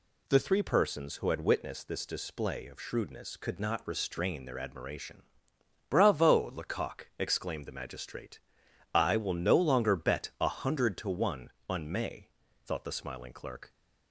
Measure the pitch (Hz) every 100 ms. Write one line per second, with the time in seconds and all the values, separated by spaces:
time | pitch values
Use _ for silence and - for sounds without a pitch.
0 | _ _ _ 135 - 202 - 107 80 -
1 | 71 - 92 80 80 113 76 73 - 82
2 | - 78 - - 107 65 62 67 - 120
3 | 85 62 - - - 92 107 113 - 101
4 | - - 92 76 64 64 67 67 65 76
5 | - - _ _ _ _ _ _ _ 147
6 | 208 151 160 104 65 123 85 - 80 -
7 | - - 95 - 92 80 71 65 65 -
8 | - - 57 - _ _ _ _ _ 85
9 | 82 107 104 87 90 143 170 131 110 92
10 | 107 87 - _ 78 - 131 151 120 92
11 | 107 90 107 69 - _ - 90 78 98
12 | 110 - - _ _ _ - 67 - -
13 | 73 65 62 - 65 62 - _ _ _
14 | _